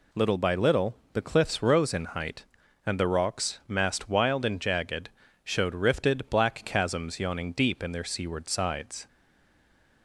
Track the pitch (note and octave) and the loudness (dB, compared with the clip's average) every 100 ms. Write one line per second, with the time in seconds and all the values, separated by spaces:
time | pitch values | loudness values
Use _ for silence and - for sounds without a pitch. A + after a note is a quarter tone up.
0 | _ A2 A2 F#2+ F#2 F2+ B2+ C3+ G2 - | _ 0 2 4 2 4 4 4 0 -4
1 | _ A2+ - D#3+ D#3 - A2+ D#3 D3 F2+ | _ -6 2 2 2 0 4 4 2 -4
2 | E2 D#2+ D#2+ - - _ _ _ - F#2+ | -4 -6 -6 -8 -20 _ _ _ -4 0
3 | F2+ F2+ F#2 - - - - G2 F#2+ - | 2 4 2 -2 -6 -6 -4 0 0 -2
4 | - G2+ B2 C3+ A#2+ G2 G2+ F2 E2 D#2 | 0 2 2 0 -2 -2 -2 -2 -2 -8
5 | - _ _ _ - - F2+ F2 G#2+ - | -10 _ _ _ -4 0 0 2 2 2
6 | C#3 C3 - G#2+ A2+ - - G#2 F2+ F2 | 0 0 0 2 2 -2 -2 0 0 -2
7 | E2 - F#2+ F2 F2 E2+ B2+ F2+ F2 E2+ | -6 -4 -4 -2 -4 0 0 0 -6 -6
8 | E2+ - F2 D#2+ - - F#2 D2 D2 - | -6 -6 -6 -6 -6 -2 -2 -2 -8 -14
9 | - _ _ _ _ _ _ _ _ _ | -16 _ _ _ _ _ _ _ _ _